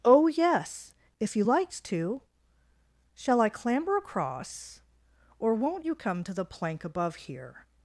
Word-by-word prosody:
"Oh 265 +7 +10
yes; 330 +1 +1 0.3
if 215 -1 -2
you 210 - +4
likes 335 - +2
to." 195 +8 -3 0.9
"Shall 245 -4 +3
I 215 - +5
clamber 280 - 0
across, 395 0 -6 0.6
or 225 0 +3
won't 310 +9 -2
you 325 0 -1
come 185 - -4
to 195 - -8
the 190 0 -3
plank 165 -2 -7
above 170 0 -3
here?" 130 -6 -14
230 Hz, 145 wpm, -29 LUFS, -, 0.9 s, Oh